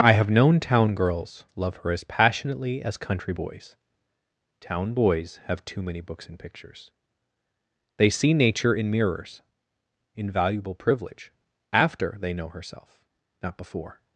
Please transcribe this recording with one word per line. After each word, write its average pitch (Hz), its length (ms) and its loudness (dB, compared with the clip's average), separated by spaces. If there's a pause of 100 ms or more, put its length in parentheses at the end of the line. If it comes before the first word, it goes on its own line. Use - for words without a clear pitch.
I 117 100 8
have 104 180 4
known 139 280 6
town 110 360 2
girls 87 500 -4 (120)
love 92 200 -4
her 87 140 -4
as 87 140 -4
passionately 127 760 0
as 113 140 -6
country - 380 -6
boys. 85 460 -10 (840)
Town 92 320 -4
boys 90 540 0
have 90 180 -4
too - 160 -10
many 87 200 -8
books - 260 -14
and 80 100 -18
pictures. - 540 -20 (1040)
They 107 140 6
see 151 240 2
Nature 120 400 2
in 107 160 -2
mirrors 104 500 -2 (760)
invaluable 98 600 -2
privilege - 560 -4 (420)
after 113 480 0
they 90 140 -4
know 82 140 -8
herself, - 500 -18 (420)
not 90 160 -8
before. 82 440 -12 (160)